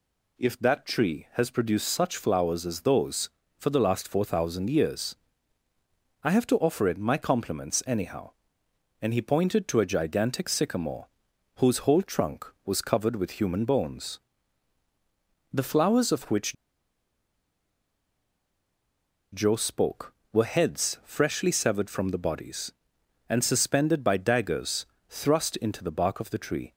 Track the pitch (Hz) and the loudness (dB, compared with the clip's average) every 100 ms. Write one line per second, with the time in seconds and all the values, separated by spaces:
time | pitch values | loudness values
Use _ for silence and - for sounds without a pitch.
0 | _ _ _ _ 120 - 123 147 - - | _ _ _ _ -2 2 0 0 -2 0
1 | 101 - - - 123 - 113 104 - - | 0 0 -6 -2 -2 -2 0 0 0 -2
2 | 175 - 120 92 85 85 87 82 131 131 | -2 -2 0 2 2 -2 -4 -2 2 2
3 | 69 - - _ _ _ 147 139 98 95 | 0 -4 -8 _ _ _ -2 2 2 0
4 | - 98 104 87 85 90 98 151 - - | -2 -2 0 -2 -2 -4 0 2 0 -2
5 | - - _ _ _ _ _ _ _ _ | -10 -12 _ _ _ _ _ _ _ _
6 | _ _ 147 208 - 240 165 - 95 85 | _ _ 2 2 2 2 2 2 0 2
7 | 107 143 - 127 - 76 69 - - 113 | 0 0 2 0 0 -8 -4 -4 -2 -2
8 | 87 - - _ _ _ _ _ _ _ | -2 -10 -14 _ _ _ _ _ _ _
9 | 110 120 110 147 185 220 190 120 95 92 | -2 -2 2 2 4 0 2 2 2 0
10 | 80 101 113 - - - - 92 78 62 | 2 0 0 -2 -4 -2 -2 -2 -4 -6
11 | - _ _ _ _ - 127 120 - 160 | -14 _ _ _ _ 2 4 4 4 2
12 | - - 87 67 - _ - 98 - 110 | 2 -2 -2 -6 -16 _ -4 -4 0 2
13 | 107 110 90 - 98 90 117 135 76 64 | 2 -2 -6 -2 -2 0 2 0 0 -8
14 | - - _ _ _ _ _ _ _ _ | -12 -14 _ _ _ _ _ _ _ _
15 | _ _ _ _ _ 131 131 151 175 240 | _ _ _ _ _ -4 0 2 4 2
16 | 233 151 - 104 - - _ _ _ _ | 2 -2 0 0 0 -10 _ _ _ _
17 | _ _ _ _ _ _ _ _ _ _ | _ _ _ _ _ _ _ _ _ _
18 | _ _ _ _ _ _ _ _ _ _ | _ _ _ _ _ _ _ _ _ _
19 | _ _ _ 92 104 113 - - 87 - | _ _ _ 0 2 2 -2 0 0 0
20 | - _ _ 107 113 170 147 73 - - | -18 _ _ 0 2 2 2 0 -6 -6
21 | - - 147 - 180 - 120 101 98 - | -12 0 0 2 0 0 0 0 -4 -2
22 | 95 90 87 76 - - - _ _ _ | -2 -2 -2 -4 -8 -10 -12 _ _ _
23 | _ _ _ 117 - 127 - 143 151 160 | _ _ _ 0 2 0 2 2 2 2
24 | 113 98 92 123 98 71 65 - - _ | 2 2 2 2 0 -4 -4 -8 -8 _
25 | _ - 143 156 - - 110 - 90 82 | _ -4 2 2 0 -4 -4 -4 -6 0
26 | 87 - 113 107 - 76 62 | -2 -2 -8 -8 -4 -6 -6